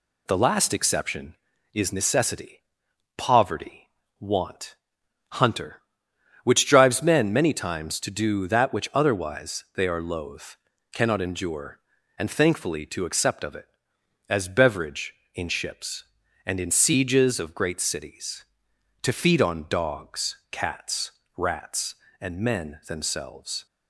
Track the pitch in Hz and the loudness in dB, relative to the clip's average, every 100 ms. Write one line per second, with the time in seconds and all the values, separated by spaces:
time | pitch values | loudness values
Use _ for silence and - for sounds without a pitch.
0 | _ _ - 92 123 104 - 101 - 78 | _ _ -2 2 2 2 -2 0 0 -2
1 | - 76 69 - _ _ _ 107 98 98 | -4 -8 -10 -20 _ _ _ -4 -2 -2
2 | - 139 117 - - - _ _ _ _ | 0 0 0 -6 -14 -20 _ _ _ _
3 | _ - - 123 98 76 - - _ _ | _ -10 4 6 6 -2 -8 -18 _ _
4 | _ _ 101 101 85 - - - _ _ | _ _ -2 0 -2 -10 -16 -16 _ _
5 | _ _ _ - 123 - 82 - _ _ | _ _ _ 2 2 2 -10 -16 _ _
6 | _ _ _ _ 120 - - 139 131 120 | _ _ _ _ 2 4 8 8 8 6
7 | 156 160 104 113 160 - 92 80 78 - | 4 4 4 4 2 0 -4 -6 -6 -8
8 | - 95 110 101 92 113 131 107 - 139 | -8 -2 0 0 2 2 2 -2 -2 2
9 | 151 101 78 73 82 - - - 92 85 | 2 0 -4 -8 -10 -12 -10 -2 -2 0
10 | 85 82 71 71 - - _ _ _ - | -4 -6 -8 -14 -18 -20 _ _ _ -2
11 | 117 104 90 90 90 76 71 - _ _ | 0 2 -2 -4 -6 -6 -10 -18 _ _
12 | _ - 107 - 156 156 98 78 76 - | _ -8 -6 2 2 2 -4 -6 -8 -6
13 | 85 - 135 - 73 71 - _ _ _ | -4 0 -2 -2 -10 -10 -20 _ _ _
14 | _ _ _ 101 92 95 131 98 78 73 | _ _ _ -2 0 4 4 4 -6 -8
15 | - _ _ - 85 - 82 - - - | -14 _ _ -8 -6 -4 -6 -10 -12 -12
16 | _ _ _ _ - 95 87 - - 131 | _ _ _ _ -6 -4 -2 0 2 2
17 | 131 131 131 117 82 - 92 90 - 78 | 4 4 4 2 -8 -4 -4 -2 -4 -4
18 | 76 - - - _ _ _ _ _ _ | -10 -14 -14 -14 _ _ _ _ _ _
19 | - - 175 165 90 82 76 92 80 71 | -4 2 2 4 2 0 -4 -2 -2 -6
20 | - - - - _ - 85 - - - | -12 -8 -8 -10 _ -6 -6 -6 -10 -8
21 | - _ _ - 90 78 - - - - | -8 _ _ -4 -4 -4 -8 -10 -10 -14
22 | _ _ 95 87 117 107 76 76 - 80 | _ _ -10 -4 -2 -2 -6 -14 -12 -8
23 | 76 80 67 60 - - - _ | -6 -8 -10 -16 -12 -12 -14 _